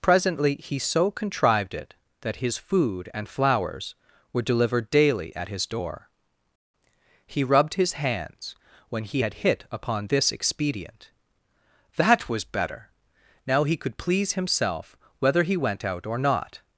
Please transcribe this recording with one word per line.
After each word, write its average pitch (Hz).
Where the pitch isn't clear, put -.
Presently 170
he -
so 180
contrived 117
it 78
that 110
his 120
food 110
and 107
flowers 113
were 123
delivered 117
daily 143
at 87
his 98
door. -
He -
rubbed 139
his 185
hands 117
when 113
he 120
had 110
hit -
upon 107
this 139
expedient. -
That 214
was 113
better! -
Now 135
he 151
could -
please 190
himself 104
whether 139
he 185
went 117
out 92
or 113
not... 131